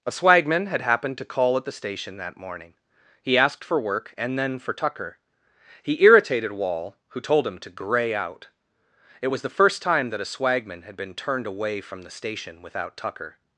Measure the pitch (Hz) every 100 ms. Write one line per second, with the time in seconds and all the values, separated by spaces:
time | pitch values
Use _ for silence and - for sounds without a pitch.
0 | - - 180 180 147 165 202 160 123 120
1 | 139 131 127 - 127 127 131 - 104 98
2 | - 95 90 - 92 87 85 _ _ _
3 | _ _ - 123 139 - - 160 107 101
4 | - - 120 131 135 131 - - 151 -
5 | 87 - _ _ _ _ _ - - 156
6 | 196 226 - 120 110 101 95 85 90 _
7 | _ 127 - 151 117 92 - 87 95 120
8 | 120 104 87 82 - _ _ _ _ _
9 | _ - 131 127 131 - 196 - 185 160
10 | 123 107 98 - 131 127 107 87 87 98
11 | 95 90 - 131 107 98 107 104 - 95
12 | 87 - 113 107 - 85 85 98 87 -
13 | 107 - 80 _ _